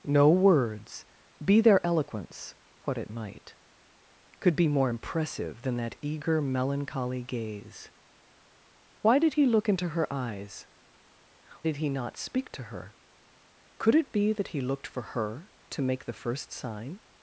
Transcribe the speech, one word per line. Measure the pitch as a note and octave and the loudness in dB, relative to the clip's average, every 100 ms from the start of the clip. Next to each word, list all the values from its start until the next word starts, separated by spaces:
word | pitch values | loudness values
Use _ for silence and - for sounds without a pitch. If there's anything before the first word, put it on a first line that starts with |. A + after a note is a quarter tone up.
No | D3+ D3 D3 | 2 6 6
words, | F#3 F#3+ D#3 A#2 G#2+ G#2+ - - _ _ _ | 8 6 6 2 -4 -12 -18 -18 _ _ _
be | D#3 G#3 | 4 6
their | A3 G3 | 8 6
eloquence | F3 E3+ - G#2+ F2 - - - _ _ | 4 0 0 -6 -8 -14 -16 -18 _ _
what | - B2 | -6 -6
it | - | -6
might, | A2+ A2 - - - _ _ _ _ _ _ _ - | -8 -10 -12 -20 -20 _ _ _ _ _ _ _ 0
could | F3+ | 0
be | D#3 D#3+ | 2 2
more | D3 C3 | 2 0
impressive | A#2 - E3 D#3 - E2 A2+ | -2 -4 -4 -4 -4 -6 -4
than | C3 A#2+ | -4 -2
that | A#2 - | -4 -6
eager, | D3 D#3 E3 D#3+ | -6 -4 -2 0
melancholy | C#3+ C3 C3 C#3+ C#3+ C#3 B2 B2+ | 0 0 0 -2 -4 -4 -4 -4
gaze. | B2 A#2+ A2 G#2 G#2 - - _ _ _ _ _ _ _ _ _ _ _ | -6 -6 -6 -8 -12 -18 -20 _ _ _ _ _ _ _ _ _ _ _
Why | G#3+ C4+ | 2 4
did | D#4+ | 4
he | D4+ | 4
look | C4+ A3 G#3+ | 4 4 2
into | F#3+ F3 | 0 0
her | D#3+ - | -2 -2
eyes? | C#3 B2 G2+ G2+ - - _ _ _ _ _ _ _ - - | -2 -4 -6 -10 -14 -20 _ _ _ _ _ _ _ -20 -6
Did | D#3+ C#3+ | -4 -2
he | D3+ | -2
not | C3+ A#2+ - | -2 -4 -8
speak | - B3+ C4 | -4 -4 -4
to | - | -12
her? | G#2+ G2+ F#2 - _ _ _ _ _ _ _ _ | -10 -10 -12 -18 _ _ _ _ _ _ _ _
Could | G#3+ | 4
it | D4 C#4+ | 4 2
be | G#3 G#3 | 0 0
that | G#3+ - | 0 -4
he | D3 | -2
looked | B2 C3+ - | -2 -4 -6
for | - | -8
her | A2+ B2 G#2+ A#2 F#3+ _ _ | -6 -4 -2 -4 -14 _ _
to | - | -4
make | C3 C3 | -2 -2
the | - | -6
first | A2+ A#2+ C3 - | -6 -6 -6 -8
sign? | - B2 G#2+ A#2+ F#3+ _ _ | -10 -8 -8 -10 -12 _ _